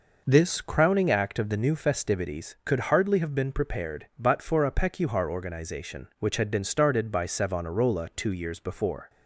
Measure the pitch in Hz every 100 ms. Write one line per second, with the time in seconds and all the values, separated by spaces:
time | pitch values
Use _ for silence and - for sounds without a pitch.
0 | _ _ - 139 175 - - - 165 196
1 | 180 104 101 - 104 107 127 156 151 135
2 | - 95 87 76 - - - 131 - 170
3 | 196 202 160 139 135 - 147 120 82 73
4 | - - 120 135 - 160 143 - 185 -
5 | 160 104 82 90 90 82 80 76 - 71
6 | 64 _ 107 - 104 107 95 - 151 123
7 | 110 98 87 - 98 90 85 92 123 92
8 | 82 - 110 90 85 85 - - 98 73
9 | - _